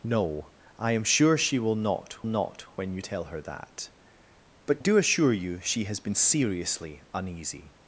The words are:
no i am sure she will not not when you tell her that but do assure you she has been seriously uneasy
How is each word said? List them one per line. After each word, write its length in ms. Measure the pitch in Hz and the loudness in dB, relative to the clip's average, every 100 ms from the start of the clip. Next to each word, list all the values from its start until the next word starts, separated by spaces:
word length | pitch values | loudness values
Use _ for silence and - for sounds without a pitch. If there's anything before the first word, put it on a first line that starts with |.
no 480 | 117 117 87 76 - - - - | 0 0 0 -4 -10 -20 -20 -4
i 140 | 113 | 0
am 100 | 113 | 0
sure 340 | 107 - 156 156 | 2 4 6 4
she 220 | - 131 | 2 0
will 160 | 110 | 0
not 380 | 110 107 92 - - | 0 0 0 -4 -8
not 360 | 113 107 - - - - | -2 0 -2 -6 -14 -8
when 160 | 95 | -6
you 80 | 92 | -6
tell 260 | - 95 82 | -6 -6 -6
her 160 | 82 | -8
that 480 | 76 73 - - - - - - - - - - - | -10 -12 -12 -14 -16 -18 -20 -20 -20 -20 -20 -14 -2
but 140 | 147 | 0
do 200 | 190 214 | 4 4
assure 360 | 175 - 147 | 4 4 4
you 260 | 107 90 87 | 4 -2 -4
she 260 | - 117 | -4 -2
has 140 | 101 104 | -2 -4
been 160 | - | -4
seriously 880 | 101 - 156 120 90 85 - 82 73 - | 2 2 4 2 0 -4 -6 -8 -14 -8
uneasy 640 | 95 95 85 78 71 76 - | -6 -6 -8 -10 -10 -16 -20